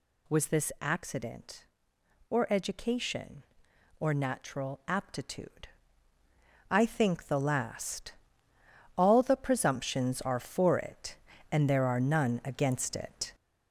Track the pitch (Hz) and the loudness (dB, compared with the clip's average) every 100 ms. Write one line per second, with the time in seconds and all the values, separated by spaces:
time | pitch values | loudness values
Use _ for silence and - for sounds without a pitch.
0 | _ _ _ 156 - 156 - - 147 170 | _ _ _ 0 2 0 -2 -6 -4 -4
1 | - 135 120 123 - - _ _ _ _ | -4 -8 -8 -12 -16 -20 _ _ _ _
2 | _ _ _ 226 - 202 180 - - 240 | _ _ _ -2 2 0 -2 -6 -4 -2
3 | - - - 143 _ _ _ _ _ _ | -4 -6 -10 -18 _ _ _ _ _ _
4 | 156 143 135 131 - 143 135 139 - 185 | -2 0 -2 -4 -8 -8 -8 -8 -4 -4
5 | - - - - - _ - _ _ _ | -4 -12 -10 -12 -14 _ -20 _ _ _
6 | _ _ _ _ _ _ _ 190 226 - | _ _ _ _ _ _ _ 2 2 2
7 | 214 170 - 143 139 147 113 - - - | 2 2 -2 0 2 0 -2 -8 -10 -10
8 | - - _ _ _ _ _ - - - | -14 -20 _ _ _ _ _ -20 -8 2
9 | 185 233 247 262 - 254 147 127 - 135 | 6 6 6 0 2 2 2 0 -2 0
10 | 127 127 131 123 - - 180 135 - - | 0 0 -2 -4 -4 2 4 4 -2 -14
11 | - - - - - 151 143 135 131 123 | -16 -16 -20 -20 -2 2 4 4 2 2
12 | 131 156 127 120 139 123 139 127 - - | 2 2 2 -2 -6 0 0 0 -4 -6
13 | - _ - - _ _ _ | -10 _ -12 -12 _ _ _